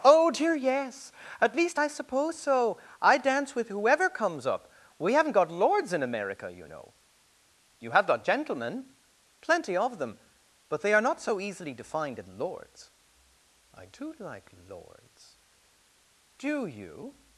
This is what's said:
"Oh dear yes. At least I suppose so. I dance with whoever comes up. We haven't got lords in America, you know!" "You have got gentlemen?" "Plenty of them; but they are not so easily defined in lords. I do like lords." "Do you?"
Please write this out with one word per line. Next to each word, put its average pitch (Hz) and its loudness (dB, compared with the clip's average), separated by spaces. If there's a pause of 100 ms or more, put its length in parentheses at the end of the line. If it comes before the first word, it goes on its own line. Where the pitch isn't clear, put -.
"Oh 320 10
dear 320 0
yes. 262 -4 (280)
At 226 2
least 339 0
I 294 2
suppose 294 -4
so. 247 0 (220)
I 220 6
dance 269 0
with 226 -4
whoever 247 2
comes 165 -4
up. 101 -4 (260)
We 190 0
haven't 311 2
got 175 4
lords 240 0
in 156 0
America, 104 -4
you 87 -18
know!" - -20 (840)
"You 113 -12
have 185 6
got 117 0
gentlemen?" 202 -2 (460)
"Plenty 311 0
of 226 -2
them; 120 -6 (500)
but 151 -4
they 208 2
are 214 6
not 294 0
so 214 -2
easily 180 -8
defined 123 -6
in 92 -16
lords. - -10 (840)
I 92 -20
do 294 -16
like 135 -16 (140)
lords." - -20 (1000)
"Do 277 -4
you?" 104 -14 (220)